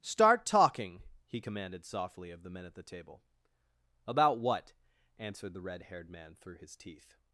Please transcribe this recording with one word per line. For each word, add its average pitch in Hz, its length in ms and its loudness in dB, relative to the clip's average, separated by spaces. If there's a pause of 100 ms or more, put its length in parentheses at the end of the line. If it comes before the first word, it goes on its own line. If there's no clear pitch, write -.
"Start 220 440 6
talking," 123 580 4 (220)
he 120 160 -8
commanded 95 440 -8
softly 90 480 -8
of 85 100 -16
the 90 80 -14
men 90 160 -12
at 85 100 -18
the 92 80 -16
table. - 380 -16 (840)
"About 135 320 4
what?" 113 340 0 (440)
answered 101 360 -10
the 92 80 -10
red 90 220 -8
haired 87 260 -14
man 82 260 -18
through 87 200 -16
his 80 220 -18
teeth. - 380 -18 (180)